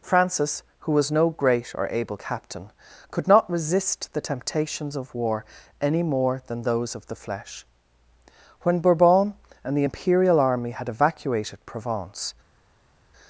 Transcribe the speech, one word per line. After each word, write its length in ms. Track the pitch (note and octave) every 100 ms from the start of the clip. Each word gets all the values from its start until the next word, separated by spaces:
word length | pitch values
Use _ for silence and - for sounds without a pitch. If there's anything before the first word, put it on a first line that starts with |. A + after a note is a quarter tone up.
Francis, 600 | - F3+ F3+ - D3 - _ _
who 120 | -
was 200 | D3 C#3+
no 180 | D3+ E3
great 460 | D#3 C3+ A#2+ A#2
or 120 | - F#2+
able 280 | A2+ A2+
captain, 560 | G#2 - A#2 _ F2+ G2 _ - - -
could 160 | - D#3+
not 220 | G#3 -
resist 640 | F3 D3+ F#3 - - -
the 80 | D3+
temptations 760 | - C3 - D#3 D#3 - D3
of 200 | C#3+ B2+
war 280 | B2 A#2 A2 - - - _
any 220 | C#3+ D#3+
more 400 | E3+ C3 C3 B2+
than 160 | - A#2+
those 340 | A#2 A#2 A#2+
of 120 | A2 -
the 80 |
flesh. 500 | A2+ - G2 - - - _ _ _ _ _ - _ _ _
When 200 | F3 F3
Bourbon 540 | F3 E3 F3 F#3 G3+ G3+ _ -
and 100 | C3
the 100 | C#3+
imperial 580 | C#3 - - F3+ F#3 E3
army 320 | C3 B2 A#2+
had 160 | A#2 A#2+
evacuated 760 | A2+ D3 - C#3+ A#2 G#2+ -
Provence 680 | - A2+ A#2 A2 F2+ - - - _ _ _ _ _ _ _ -